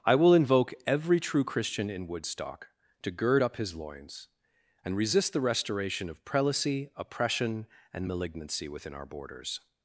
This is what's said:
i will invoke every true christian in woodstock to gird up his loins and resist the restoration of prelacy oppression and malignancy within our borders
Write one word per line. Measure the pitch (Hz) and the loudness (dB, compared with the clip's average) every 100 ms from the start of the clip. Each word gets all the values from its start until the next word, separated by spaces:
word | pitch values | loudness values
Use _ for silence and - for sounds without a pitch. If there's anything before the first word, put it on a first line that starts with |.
i | - | 4
will | 131 170 | 6 8
invoke | 175 131 131 123 - - | 8 8 4 4 -2 -2
every | 147 165 175 | -2 2 2
true | - 151 | 2 0
christian | 127 127 110 - 104 | 0 -2 -4 -4 -4
in | 92 87 | -4 -6
woodstock | 85 78 - 69 67 - _ _ _ | -6 -6 -8 -8 -10 -18 _ _ _
to | 104 | -8
gird | 90 113 135 | -2 2 4
up | 123 - | 2 -2
his | 101 | -6
loins | 82 78 71 71 - - _ _ _ _ _ | -6 -10 -12 -16 -18 -20 _ _ _ _ _
and | - | -4
resist | 95 110 190 - | -2 2 2 2
the | 156 | 0
restoration | 127 117 - 101 98 - 90 | 0 0 -2 -4 -4 -4 -8
of | 80 | -10
prelacy | - 139 143 139 147 139 139 | -2 0 2 0 -2 -4 -6
oppression | - - - 120 - 117 110 107 _ _ | -12 -12 -2 -2 0 -2 -2 -8 _ _
and | 92 92 | -6 -4
malignancy | 90 90 82 76 - 78 | -2 -4 -6 -10 -8 -8
within | 71 78 | -10 -10
our | 71 69 | -12 -10
borders | 73 67 76 - - _ _ | -10 -12 -12 -12 -12 _ _